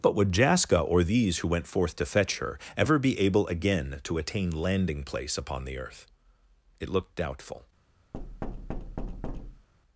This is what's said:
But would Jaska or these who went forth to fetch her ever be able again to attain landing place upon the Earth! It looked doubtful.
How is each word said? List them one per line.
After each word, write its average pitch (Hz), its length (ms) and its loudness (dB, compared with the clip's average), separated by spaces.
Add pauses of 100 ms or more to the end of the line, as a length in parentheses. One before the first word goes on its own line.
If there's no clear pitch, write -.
But - 140 4
would 101 200 4
Jaska 135 440 6
or 87 240 4
these 101 360 2
who - 80 -2
went 82 200 0
forth 87 300 0
to - 80 0
fetch - 340 0
her - 180 -6 (180)
ever 151 220 4
be 131 220 2
able 98 280 4
again 82 560 0
to 85 140 -2
attain 90 320 -2
landing 82 540 -2
place - 340 -6
upon 65 280 -6
the 65 120 -8
Earth! - 300 -14 (720)
It 85 100 -8
looked 92 260 -2
doubtful. - 500 -6 (2250)